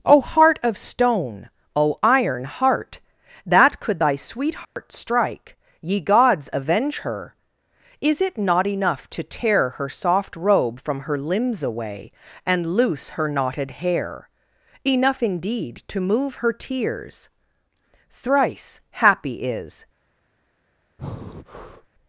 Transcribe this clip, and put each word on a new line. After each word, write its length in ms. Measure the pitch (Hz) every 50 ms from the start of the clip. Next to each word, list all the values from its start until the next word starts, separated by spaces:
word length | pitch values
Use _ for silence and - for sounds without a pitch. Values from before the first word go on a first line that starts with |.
| _
O 160 | - 285 285
heart 380 | - - - 320 320 320 302 - -
of 160 | 233 202 -
stone! 720 | - - - - 247 247 240 196 147 120 104 98 92 - _ _ _ _ _
O 200 | 151 151 151 - -
iron 440 | - 226 254 269 233 160 127 123 127
heart! 560 | 147 - - 262 262 220 123 - _ - - _ _ _ _ _ _ - - _
that 340 | 180 175 180 - - - -
could 220 | - - 196 156
thy 160 | 160 147 139
sweetheart 800 | 139 - - - 226 277 302 - - - _ _ - _ _ -
strike! 640 | - - - 240 247 208 127 110 - _ - - _ _ _ _ _
Ye 180 | - 165 196 202
gods 480 | 147 165 202 226 262 254 208 156 139 - -
avenge 460 | 143 135 143 170 214 262 294 285 -
her! 360 | - 135 110 101 90 - _ _ _ _ _ _ _ _ _ _ _ _ _ _
Is 220 | - 294 302 -
it 160 | 381 381 -
not 280 | 233 202 190 175 175 185
enough 440 | 202 202 196 196 180 143 - - -
To 140 | - - 151
tear 460 | _ - - - 220 214 180 135 127
her 180 | - - 139 139
soft 480 | - - - 180 175 196 190 - -
robe 420 | 165 170 202 202 175 131 117 120 127
from 220 | - - 139 139
her 160 | 131 160 147
limbs 440 | 139 139 156 180 214 247 254 233 170
away, 500 | 147 123 110 117 113 107 101 - - - _ _ - - - - _
And 320 | 175 185 180 170 165 175
loose 320 | 214 254 233 156 135 - -
her 180 | - - 156
knotted 540 | 151 147 143 131 127 131 151 139 135 131 - 175
hair? 460 | 180 175 156 110 87 82 64 - _ _ _ _ _ _ _ _ _ _ - _
Enough, 360 | 269 262 254 254 269 262 -
indeed, 600 | 240 208 185 170 151 202 240 240 160 120 123 - -
To 120 | - - 202
move 360 | 185 185 208 254 277 277 254
her 180 | - - 233 226
tears! 760 | _ - - 254 262 233 156 110 80 62 60 - - - - _ _ _ _ _ _ _ _ _ _ _ _ _ _ _ _
Thrice 680 | - - - 247 277 285 262 160 104 - - - - - _ _
happy 520 | _ - - 208 190 - - 139 120 69
is 420 | 117 127 117 104 87 76 - - - _ _ _ _ _ _ _ _ _ _ _ _ _ _ _ _ _ _ _ _ _ _ _ - - - - - - - - - - - - - - - - _ _ _ _ _